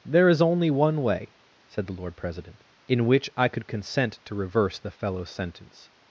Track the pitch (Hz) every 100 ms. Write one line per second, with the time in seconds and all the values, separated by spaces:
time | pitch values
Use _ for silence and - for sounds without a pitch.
0 | - 160 180 156 165 175 170 139 156 156
1 | 123 92 107 _ _ _ _ - 95 92
2 | 90 85 90 82 85 - _ _ - 123
3 | 117 135 - - 127 120 - 107 - -
4 | 120 - - 101 92 110 95 - 98 -
5 | 104 92 90 - 87 - - - - _
6 | _